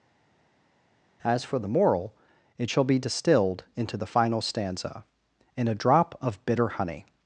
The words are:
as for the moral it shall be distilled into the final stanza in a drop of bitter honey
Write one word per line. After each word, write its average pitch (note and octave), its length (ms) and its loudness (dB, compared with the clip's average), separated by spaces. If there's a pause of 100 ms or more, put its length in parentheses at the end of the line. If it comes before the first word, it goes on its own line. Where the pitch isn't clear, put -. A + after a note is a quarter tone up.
(1200)
as A#2+ 220 0
for C3+ 140 -4
the G2+ 100 -4
moral A2+ 460 0 (420)
it A#2+ 140 -4
shall C#3 160 2
be C3 140 2
distilled A#2 680 0 (120)
into A#2 200 -4
the G#2 100 -6
final A#2 360 2
stanza F#2+ 640 -8 (520)
in A#2+ 120 -2
a A2 60 0
drop C#3 460 2
of A#2+ 240 -6
bitter A#2 240 2
honey E2 380 -6 (180)